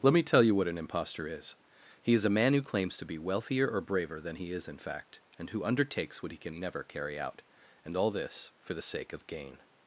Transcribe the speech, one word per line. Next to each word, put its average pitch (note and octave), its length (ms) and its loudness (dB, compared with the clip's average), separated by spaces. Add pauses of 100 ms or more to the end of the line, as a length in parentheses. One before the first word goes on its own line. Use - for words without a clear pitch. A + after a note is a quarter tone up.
Let C3 100 8
me B2+ 100 4
tell C3+ 180 6
you A2 140 8
what F#2+ 120 2
an E2+ 120 -2
impostor D#2 480 -4
is. D#2 280 -8 (460)
He A#2+ 140 6
is G#2+ 100 4
a G#2+ 40 6
man A2+ 260 6
who C#3 80 2
claims F#2+ 340 -2
to - 80 -8
be D#2+ 140 -6
wealthier A2 500 0
or G#2 120 0
braver E2 380 -2
than E2 180 -6
he F2 160 -6
is F2+ 180 -6
in D2 80 -12
fact, - 420 -10 (180)
and E2+ 120 -8
who G2 160 -4
undertakes A#2+ 580 -2
what D#2+ 80 -8
he D#2+ 60 -14
can E2 240 -10
never E2 240 -6
carry D2 340 -6
out, C#2 240 -8 (400)
and E2+ 140 -6
all G2+ 120 2
this F#2 500 -6
for - 140 -10
the E2 100 -6
sake - 300 -6
of D#2 140 -12
gain. C#2+ 320 -12 (280)